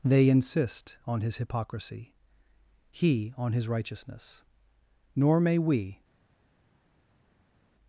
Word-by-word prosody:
They 135 0 +7
insist 130 -1 +1
on 115 -3 -2
his 115 +1 -3
hypocrisy, 115 +1 -7 0.8
he 125 -10 0
on 120 -2 -3
his 120 -1 -1
righteousness. 115 -3 -7 0.7
Nor 155 +5 +5
may 170 0 +3
we 120 - 0
120 Hz, 90 wpm, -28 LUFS, 115-140 Hz, 0.8 s, They